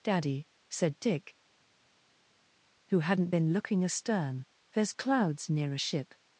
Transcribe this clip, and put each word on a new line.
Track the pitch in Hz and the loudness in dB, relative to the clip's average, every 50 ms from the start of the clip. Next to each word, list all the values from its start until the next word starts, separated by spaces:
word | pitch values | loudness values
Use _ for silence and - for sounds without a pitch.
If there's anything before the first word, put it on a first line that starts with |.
| _ | _
"Daddy," | 220 196 175 151 143 135 135 151 _ _ _ _ _ | 2 0 2 2 0 -2 -2 -6 _ _ _ _ _
said | - - 185 160 139 _ | -2 0 0 0 0 _
Dick, | - 240 180 143 - - - _ _ _ _ _ _ _ _ _ _ _ _ _ _ _ _ _ _ _ _ _ _ _ _ _ _ _ _ _ _ _ | 0 0 0 0 -4 -12 -20 _ _ _ _ _ _ _ _ _ _ _ _ _ _ _ _ _ _ _ _ _ _ _ _ _ _ _ _ _ _ _
who | 196 180 | 2 2
hadn't | 147 165 196 190 175 175 | 2 2 2 2 2 2
been | 180 170 160 160 | 2 2 2 2
looking | 165 208 - - 214 185 180 | 2 0 0 0 0 0 0
astern, | 175 - - - - 226 190 156 135 131 131 131 _ _ _ _ _ - | 0 -4 -4 -4 -2 -2 0 0 -2 -4 -6 -8 _ _ _ _ _ -2
"there's | 220 214 196 - | -2 -2 -2 -4
clouds | - - 254 269 262 214 165 147 147 - - | -6 -2 0 2 2 2 0 0 -4 -2 -2
near | 156 151 147 143 139 | 0 0 0 -2 -2
a | |
ship." | 139 - - - 147 127 _ - _ _ _ _ | -4 -4 -2 -2 -4 -4 _ -14 _ _ _ _